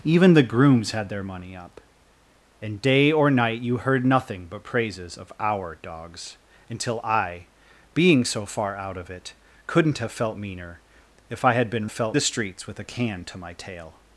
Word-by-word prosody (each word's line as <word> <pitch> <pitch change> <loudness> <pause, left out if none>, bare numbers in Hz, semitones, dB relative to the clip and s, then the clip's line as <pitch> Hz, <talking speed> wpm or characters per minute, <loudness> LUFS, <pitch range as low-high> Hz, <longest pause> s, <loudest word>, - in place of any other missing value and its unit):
Even 175 +4 +7
the 150 -3 +8
grooms 120 -1 +3
had 110 -3 -6
their 100 -2 -8
money 95 -1 -13
up, 90 -1 -19 0.8
and 105 -2 -10
day 135 +3 +5
or 150 -2 +4
night 120 -4 +1
you 125 0 -2
heard 135 0 0
nothing 130 -8 0
but 105 +2 -14
praises 95 -8 -5
of 95 - -19
"our" 100 -7 -4
dogs, 85 +1 -14 0.3
until 115 0 -5
I, 90 -5 -2 0.5
being 155 -6 +5
so 110 -4 -3
far 100 0 -5
out 95 -1 -10
of 90 0 -13
it, 90 0 -14 0.3
couldn't 160 -5 +1
have 115 -1 -7
felt 110 -3 -5
meaner 90 -4 -13 0.5
if - - -7
I 125 - +6
had 120 -2 0
been 110 -2 -5
felt 120 +3 -4
the 145 - +2
streets 105 -9 -3
with 105 - -15
a 105 - -11
can 105 -5 -6
to 95 - -14
my 85 -1 -14
tail. 85 -3 -15
110 Hz, 185 wpm, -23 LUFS, 95-125 Hz, 0.8 s, the